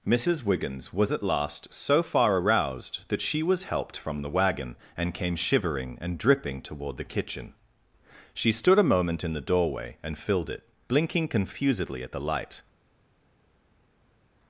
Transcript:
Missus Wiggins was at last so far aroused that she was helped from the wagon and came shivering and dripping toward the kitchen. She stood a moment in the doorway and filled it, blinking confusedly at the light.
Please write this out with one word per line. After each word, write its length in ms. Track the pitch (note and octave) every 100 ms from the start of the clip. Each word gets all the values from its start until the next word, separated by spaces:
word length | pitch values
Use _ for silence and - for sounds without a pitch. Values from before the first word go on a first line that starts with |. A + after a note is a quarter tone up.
Missus 400 | - E3 F3 D#3+
Wiggins 480 | A2 F#2 C#2+ C2+ -
was 200 | F2+ G#2+
at 100 | D3
last 500 | G2 D#2 D2 - -
so 300 | - - D3
far 360 | E3+ C#3 A2+ F#2+
aroused 640 | F2+ A2 D2 B1+ - - -
that 120 | G#2
she 220 | - D3+
was 260 | D#3+ F#3 -
helped 260 | D2+ -
from 280 | - - D2
the 80 | C#2+
wagon 440 | F2 F#2+ C#2+ B1+ - - -
and 160 | F2
came 220 | - F2+
shivering 640 | E2+ - C3+ F2+ C#2 B1+ A#1+
and 160 | F2 F2
dripping 460 | - C#3 D2 C2+
toward 340 | - D2+ C#2+ C2+
the 60 |
kitchen. 500 | C#2+ G#2+ - - A#1 - _ _ _ _ _ - -
She 180 | - A2+
stood 280 | G#2+ - F#3+
a 140 | F3
moment 300 | F#2 E2+ E2+
in 100 | E2+
the 80 | D#2
doorway 560 | C#2+ F2+ E2 A#1+ A#1+ A#1
and 160 | D#2+ D#2
filled 320 | - F#2+ E2
it, 140 | - _ _ _
blinking 400 | C3+ E3 E3+ D#3+
confusedly 760 | A2 F#2+ - C#3 G#2 E2 C2
at 120 | B1+
the 80 | C#2+
light. 420 | D2 D2+ G#1+ - _ _ _ _ _ _ _ _ _ _ _ _ _ _ _ _ _ _